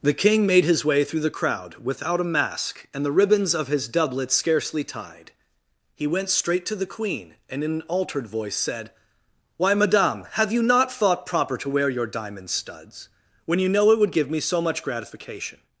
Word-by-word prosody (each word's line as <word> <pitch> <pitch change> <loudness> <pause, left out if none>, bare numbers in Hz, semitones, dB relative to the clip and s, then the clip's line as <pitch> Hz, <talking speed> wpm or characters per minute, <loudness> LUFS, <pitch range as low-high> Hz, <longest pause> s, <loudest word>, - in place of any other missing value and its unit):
The 145 +1 +3
king 210 0 +4
made 180 -1 +6
his 165 -1 +2
way 145 -1 +3
through 160 +2 -4
the 155 0 0
crowd 90 - -4
without 135 +7 -3
a 175 -1 -2
mask, 155 -3 -2
and 140 +1 -4
the 145 - -1
ribbons 200 0 +4
of 155 -4 -3
his 140 -4 -1
doublet 130 -2 -1
scarcely 155 +2 +2
tied. - - -12 0.6
He 150 - -4
went 190 +5 0
straight 175 -1 +2
to 215 - -2
the 195 -2 -4
queen, 160 - -6 0.2
and 140 +3 -4
in 155 - -2
an 160 0 -3
altered 170 -7 -3
voice 110 -1 -5
said, - - -2 0.7
"Why, 190 +4 +3
madame, 205 -1 +3
have 220 -1 +1
you 235 +1 +1
not 250 +2 +4
thought 190 -7 0
proper 180 -2 -1
to 140 - -6
wear 140 0 +1
your 125 -3 -2
diamond 105 -4 -9
studs, - - -6 0.4
when 170 +2 0
you 185 0 +1
know 205 +2 +5
it 220 - +5
would 210 -2 +3
give 150 -2 0
me 160 - -1
so 175 +3 0
much 165 -1 -2
gratification?" 115 -4 -8
165 Hz, 200 wpm, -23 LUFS, 140-195 Hz, 0.7 s, made